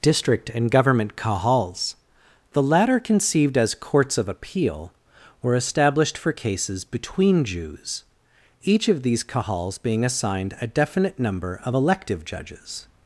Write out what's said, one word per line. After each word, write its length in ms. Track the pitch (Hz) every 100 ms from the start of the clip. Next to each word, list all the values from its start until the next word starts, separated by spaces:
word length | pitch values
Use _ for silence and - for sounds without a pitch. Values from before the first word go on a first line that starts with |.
District 480 | 151 160 - 113 -
and 220 | 117 117
Government 440 | 131 131 123 104
Kahals, 800 | - 113 98 104 127 90 90 - - _ _ _ _ _
the 100 | 147
latter 360 | 139 165 240 254
conceived 600 | 240 208 - 160 147 131
as 160 | 110
courts 440 | - - 143 135 -
of 100 | 101
appeal, 680 | 92 - 190 131 76 82 _ _ _ - _
were 140 | 123 123
established 640 | - - 143 143 151 -
for 140 | 165
cases 540 | 147 113 95 - 95
between 600 | - - - - 196 180
Jews, 600 | 117 90 80 76 - - _ _ _ _ _ _
each 260 | - 208 226
of 140 | 165
these 220 | 127 117
Kahals 560 | - 127 107 92 90 -
being 240 | 120 110
assigned 520 | 123 123 110 95 95 -
a 60 | 113
definite 520 | 147 147 190 190 -
number 420 | 117 92 90 92
of 100 | 127
elective 520 | 127 147 190 - 90
judges. 600 | 80 90 78 - - - - _